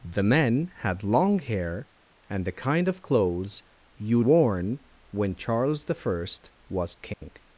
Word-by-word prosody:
The 85 +4 -2
men 135 - +4
had 90 +3 -3
long 185 - +4
hair 90 - -4 0.4
and 95 -2 -4
the 90 - -2
kind 155 - 0
of 185 0 -1
clothes 95 - +1 0.4
you 115 +3 +2
worn 120 - +4 0.3
when 100 -2 -2
Charles 135 +6 -1
the 170 - -2
First 85 0 -4 0.2
was - - -2
King. - - -13
115 Hz, 145 wpm, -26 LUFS, 95-150 Hz, 0.4 s, men